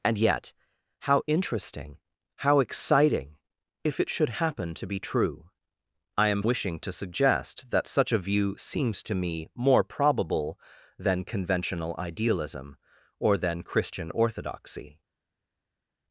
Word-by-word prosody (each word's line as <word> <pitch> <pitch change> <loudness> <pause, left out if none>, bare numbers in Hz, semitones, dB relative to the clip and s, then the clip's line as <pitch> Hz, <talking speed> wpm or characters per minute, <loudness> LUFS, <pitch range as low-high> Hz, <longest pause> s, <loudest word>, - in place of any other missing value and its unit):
And 115 -1 +2
yet 110 +2 +1 0.5
how 140 0 +4
interesting, 115 - -2 0.4
how 145 +1 +5
exciting, 135 - +4 0.5
if - - -1
it - - +2
should 120 - 0
happen 95 - -2
to - - -6
be 100 -1 -4
true! 80 -4 -1 0.7
I 105 +1 +5
am 100 -1 +1
wishing 95 -9 0
to 95 - -4
suggest 125 +6 0
that - - +1
such 130 -3 +2
a - - +5
view 100 +1 0
seems 115 -9 -1
to 105 - -4
me 85 -3 -3
more 130 +2 +5
probable 100 - 0 0.4
than 95 -1 0
conventional 90 -5 -2
idealism 80 - -3 0.4
or 100 -2 +4
than 85 -2 -2
Christian 80 -1 -2
orthodoxy. 110 -9 -3
100 Hz, 125 wpm, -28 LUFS, 85-125 Hz, 0.7 s, how